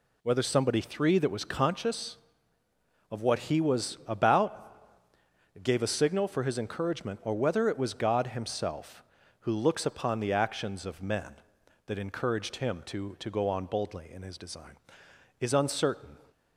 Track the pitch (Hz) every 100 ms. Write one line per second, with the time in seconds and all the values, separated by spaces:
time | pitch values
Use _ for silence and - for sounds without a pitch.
0 | _ _ 120 123 123 139 131 117 - -
1 | 151 185 143 101 - - 139 208 233 -
2 | - - _ _ _ _ _ _ _ _
3 | _ 110 117 117 - 156 156 123 107 -
4 | - 107 113 156 208 - - - - _
5 | _ _ _ _ _ 107 95 123 113 -
6 | 151 190 196 - 131 120 107 - 170 160
7 | 104 98 110 107 139 196 226 139 127 95
8 | 110 120 123 120 110 - 92 76 - -
9 | _ _ _ _ - 110 131 160 143 -
10 | 123 110 104 98 110 - 104 95 95 -
11 | 98 104 - - _ _ _ _ - 101
12 | 98 - 127 113 101 - 131 87 - 104
13 | 101 95 113 104 98 95 92 107 104 92
14 | 80 90 92 87 87 85 76 71 _ -
15 | - - _ _ 120 139 143 - 143 -
16 | - - - _ _